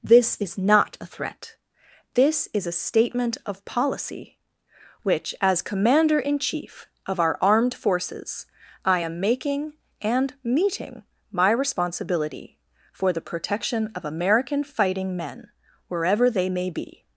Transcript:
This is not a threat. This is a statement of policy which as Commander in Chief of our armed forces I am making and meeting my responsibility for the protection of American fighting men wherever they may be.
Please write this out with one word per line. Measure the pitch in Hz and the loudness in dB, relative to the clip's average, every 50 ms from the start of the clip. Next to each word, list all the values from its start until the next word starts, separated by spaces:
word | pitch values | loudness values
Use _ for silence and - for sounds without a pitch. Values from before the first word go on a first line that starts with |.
| - | 6
This | - 226 247 233 - - - | 8 8 8 8 4 -4 -6
is | 202 180 - | -6 -6 -6
not | - 185 202 208 214 - - - - | -2 2 4 4 4 4 0 -6 -14
a | - | -16
threat. | - - - 131 - - _ - - - _ _ _ _ _ _ _ - _ _ _ _ | -16 -8 -6 -6 -6 -6 _ -18 -20 -20 _ _ _ _ _ _ _ -20 _ _ _ _
This | 247 262 302 311 - - - - | 4 4 4 4 0 -6 -2 -4
is | 208 170 | -2 -2
a | 170 | -2
statement | 175 - - - - 226 233 - - 247 247 240 220 - _ | -6 -6 -8 0 2 2 2 2 0 -2 -2 -2 -4 -4 _
of | - 190 - _ | -10 -10 -8 _
policy | - - 240 269 285 143 - - - - - - - _ _ _ _ _ _ _ _ _ - - - - _ | -4 -2 0 0 0 -2 -4 -8 -10 -10 -12 -12 -14 _ _ _ _ _ _ _ _ _ -20 -20 -20 -20 _
which | _ 196 175 156 - - - - | _ 0 0 0 -2 -8 -4 0
as | - 190 190 190 | 0 2 2 0
Commander | - - 214 190 196 226 269 311 320 302 302 302 | -2 -4 -2 0 2 4 4 4 4 4 2 0
in | - 285 294 285 | 0 -2 -2 -2
Chief | - - - 151 - - - - - _ _ _ _ | -2 -4 -6 -6 -8 -10 -18 -20 -20 _ _ _ _
of | - 190 170 | -6 0 0
our | 165 160 - - | 0 0 0 2
armed | - 196 214 220 240 254 - | 4 4 4 4 4 0 -2
forces | - - 214 185 175 - - - - - - - - - _ _ _ - - - _ _ | -2 0 0 0 0 -2 -6 -10 -10 -10 -12 -14 -14 -16 _ _ _ -20 -20 -20 _ _
I | 190 185 | 0 0
am | 175 170 165 165 170 | 0 0 -4 -4 -2
making | 185 208 247 262 - 285 277 285 302 311 - _ _ _ _ _ | 0 0 0 0 0 -2 -2 -2 -4 -8 -10 _ _ _ _ _
and | - 214 240 254 269 262 - _ _ | -2 0 0 0 0 -2 -4 _ _
meeting | 233 247 302 381 403 - - - - - - - _ _ _ _ _ | 0 2 2 2 0 0 -4 -10 -12 -12 -16 -18 _ _ _ _ _
my | - 180 180 202 | 0 2 2 4
responsibility | 226 240 277 - - - 175 175 170 - - 160 180 160 151 151 - - - - _ _ _ _ _ _ _ _ | 4 2 0 -2 -2 -2 -2 -2 -4 -6 -4 -2 0 -2 -2 -4 -6 -10 -12 -16 _ _ _ _ _ _ _ _
for | _ - 190 190 170 | _ 0 0 0 0
the | 165 | 0
protection | - - - 165 - - 202 220 - - 247 226 220 214 - | -4 -6 -8 -8 -2 -2 -4 -4 -2 -4 -2 -2 -4 -4 -6
of | - - | -8 -8
American | 151 156 165 175 190 208 233 262 - 294 277 285 | -6 -4 -2 2 2 2 2 2 0 -4 -4 -4
fighting | - - - 202 190 185 190 190 190 185 | -4 0 0 0 0 0 -2 -4 -4 -4
men | 180 165 135 127 139 - - _ _ _ _ _ _ _ | -4 -6 -6 -10 -12 -16 -20 _ _ _ _ _ _ _
wherever | _ 180 170 165 175 202 214 247 247 | _ -4 -2 2 2 2 4 4 2
they | 214 196 180 185 | 2 2 0 0
may | 185 180 180 185 | -2 -2 -2 -2
be. | 156 160 120 - - _ _ _ _ | -4 -4 -6 -8 -12 _ _ _ _